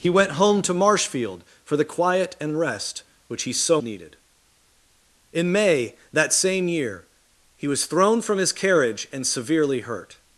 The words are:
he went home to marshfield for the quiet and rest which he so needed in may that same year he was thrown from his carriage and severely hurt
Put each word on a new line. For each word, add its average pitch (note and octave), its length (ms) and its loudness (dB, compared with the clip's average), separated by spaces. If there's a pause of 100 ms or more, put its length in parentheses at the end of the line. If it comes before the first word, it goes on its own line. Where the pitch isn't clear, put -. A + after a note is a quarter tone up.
he F3 80 2
went F3 320 2
home G#3 220 4
to F#3 100 -2
marshfield C#3+ 680 0 (200)
for D3 140 -2
the D3+ 80 2
quiet F3+ 540 0
and D3+ 200 -4
rest B2+ 440 -4 (240)
which A#2 160 -8
he B2 100 -6
so D#3+ 280 2
needed F#2+ 360 -12 (1120)
in F3 200 -2
may F3 440 2 (160)
that D3+ 200 0
same F#3+ 360 0
year B2 400 -4 (480)
he - 100 -10
was C#3+ 220 -2
thrown G3+ 340 2
from G#3 160 -2
his F#3 140 0
carriage D3 600 0
and C3 140 -8
severely C#3 540 0
hurt G2+ 400 -12 (180)